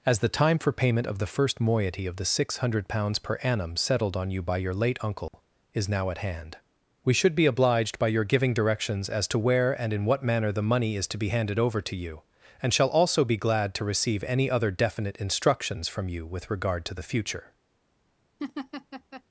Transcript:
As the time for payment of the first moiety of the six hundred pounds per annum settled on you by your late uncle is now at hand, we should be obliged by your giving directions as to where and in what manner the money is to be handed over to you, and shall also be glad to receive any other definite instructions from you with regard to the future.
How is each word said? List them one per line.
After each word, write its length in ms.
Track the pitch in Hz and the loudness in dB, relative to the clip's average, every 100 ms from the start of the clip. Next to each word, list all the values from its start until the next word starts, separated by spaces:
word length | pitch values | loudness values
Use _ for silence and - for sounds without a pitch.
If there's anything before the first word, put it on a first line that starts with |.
As 140 | - 120 | 2 2
the 120 | 113 | 2
time 280 | - 151 165 | 4 4 4
for 140 | - | 0
payment 340 | - 127 117 | 2 2 2
of 140 | - 98 | 0 -4
the 80 | 104 | -4
first 340 | - 139 - | 0 0 2
moiety 460 | 113 113 98 95 92 | 2 2 2 -2 -6
of 80 | |
the 100 | 90 | -4
six 320 | 95 - 143 - | -2 -2 -2 -2
hundred 300 | 123 110 95 | 0 -2 -2
pounds 320 | 110 104 107 | -2 0 -2
per 160 | - 110 | -4 -2
annum 340 | 127 117 85 87 | 0 0 -2 -4
settled 400 | - 127 104 92 | 0 0 0 -2
on 140 | 92 | -2
you 100 | 95 | -2
by 160 | 90 92 | -2 -2
your 160 | 92 | -2
late 240 | 92 120 127 | 0 0 0
uncle 400 | 107 98 80 - _ _ _ | -4 -4 -8 -10 _ _ _
is 120 | 117 95 | -4 0
now 220 | 98 95 | 0 0
at 80 | 90 | -2
hand, 400 | 101 82 80 - _ _ _ _ | -4 -6 -10 -16 _ _ _ _
we 80 | 131 | 0
should 220 | 123 185 | 4 2
be 100 | 156 | 4
obliged 540 | 156 123 127 117 113 - | 2 4 4 4 0 0
by 80 | 113 | 2
your 160 | 110 | 2
giving 280 | 104 131 131 | 2 2 2
directions 540 | 117 107 107 - 101 101 | 2 2 2 -2 -4 -2
as 180 | 107 - | -2 0
to 100 | 117 | 0
where 420 | 113 127 127 139 | 2 4 2 0
and 140 | 117 | -2
in 120 | 107 | 0
what 180 | 104 135 | 2 2
manner 280 | 131 117 107 | 2 2 2
the 120 | 101 | 0
money 320 | 107 123 110 | 2 2 2
is 100 | 104 | -2
to 140 | 92 101 | -4 -2
be 100 | 104 | 0
handed 320 | 117 107 104 | 0 0 2
over 220 | 120 107 | 0 0
to 160 | - 95 | -4 -6
you, 260 | 87 78 _ _ - - | -8 -10 _ _ -20 -4
and 100 | 127 | 0
shall 160 | - 135 | 2 4
also 360 | 156 175 - | 4 4 2
be 120 | 120 110 | 2 2
glad 380 | 117 110 101 | 2 2 0
to 100 | - | -2
receive 380 | 104 98 - 104 | -2 -2 0 -2
any 260 | - 127 135 | -2 0 0
other 220 | 127 110 | 0 0
definite 460 | 92 113 - 101 - | 0 -2 0 -6 -6
instructions 720 | 98 - 151 135 - 82 82 | -4 0 2 2 -4 -6 -6
from 200 | - 95 | -6 -4
you 160 | 85 | -6
with 240 | 80 90 - | -6 -8 -6
regard 360 | 98 98 87 | -4 -2 -2
to 100 | - | -6
the 80 | 98 | -10
future. 500 | - 123 104 90 - _ _ _ _ _ _ _ _ _ 285 302 269 294 _ 269 _ 262 _ | -4 -4 -4 -10 -14 _ _ _ _ _ _ _ _ _ -10 -10 -12 -16 _ -20 _ -20 _